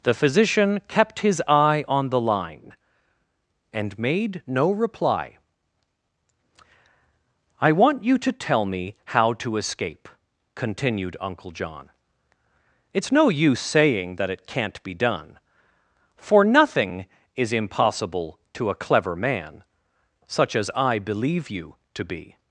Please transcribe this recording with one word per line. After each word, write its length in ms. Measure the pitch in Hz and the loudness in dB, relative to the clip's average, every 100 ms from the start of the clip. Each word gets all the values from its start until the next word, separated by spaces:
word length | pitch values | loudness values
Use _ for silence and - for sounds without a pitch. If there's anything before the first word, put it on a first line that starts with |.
The 100 | - | 0
physician 640 | 117 147 151 220 - 202 202 - | 2 2 4 2 2 2 0 -2
kept 320 | 202 220 - | 0 0 0
his 240 | 208 165 156 | 0 0 2
eye 360 | 147 151 151 139 | 4 4 2 0
on 220 | 139 135 | -2 0
the 120 | 127 | 0
line 520 | 113 101 85 78 - - _ _ _ _ _ _ _ _ _ | 0 -2 -4 -12 -20 -20 _ _ _ _ _ _ _ _ _
and 260 | 110 104 98 | -6 -6 -4
made 420 | 120 175 226 180 - | -4 -2 -4 -8 -4
no 240 | 131 160 | 0 0
reply. 680 | 202 226 - 156 95 69 _ _ _ _ _ _ _ _ _ _ _ _ _ _ _ _ _ _ _ _ _ _ _ | 0 -4 -2 -2 -2 -4 _ _ _ _ _ _ _ _ _ _ _ _ _ _ _ _ _ _ _ _ _ _ _
"I 140 | 147 | 2
want 320 | 156 254 285 | 6 4 4
you 120 | 214 262 | 0 0
to 120 | 262 | 0
tell 340 | - - 123 | -4 -2 0
me 300 | 98 95 90 - - | 0 -4 -8 -12 -2
how 260 | 123 113 | 2 2
to 220 | 117 123 107 | 0 -4 -4
escape," 500 | - - 92 76 - _ _ _ _ | -4 -8 -8 -10 -20 _ _ _ _
continued 640 | - 117 98 139 107 90 85 | -8 -6 -2 -2 -2 -6 -6
Uncle 320 | 92 90 92 | -10 -10 -14
John. 400 | 82 87 73 69 _ _ _ _ _ _ _ _ _ _ | -10 -10 -10 -20 _ _ _ _ _ _ _ _ _ _
"It's 180 | 196 - | -6 2
no 160 | 277 302 | 4 4
use 320 | 143 160 120 | 4 2 2
saying 580 | - 156 151 107 90 | 2 4 4 2 -4
that 140 | 90 95 | -6 -6
it 160 | 92 | -6
can't 360 | - 135 104 - | -8 -6 -6 -8
be 100 | 98 | -12
done, 460 | 90 120 90 76 78 _ _ _ _ _ _ _ | -2 -2 -2 -10 -20 _ _ _ _ _ _ _
for 300 | _ - 208 | _ 4 4
nothing 640 | 202 269 302 147 98 90 92 _ _ | 6 6 4 2 -2 -4 -12 _ _
is 160 | - 117 | -4 -2
impossible 880 | 117 104 - 117 - 101 90 82 - _ | -2 -2 0 0 0 -6 -6 -8 -12 _
to 160 | - 110 | -6 -4
a 60 | |
clever 400 | 95 - 123 92 | -4 2 2 2
man, 480 | 87 120 110 78 76 _ _ _ _ _ _ _ | -4 -4 -4 -8 -18 _ _ _ _ _ _ _
such 280 | - 135 | -2 0
as 140 | 117 98 | 0 -2
I 240 | 120 135 113 | -2 0 0
believe 500 | 101 104 131 175 - | -2 -4 -2 -4 -6
you 280 | 98 80 - _ | -10 -10 -20 _
to 100 | - | -12
be." 320 | 87 85 71 _ _ | -10 -10 -12 _ _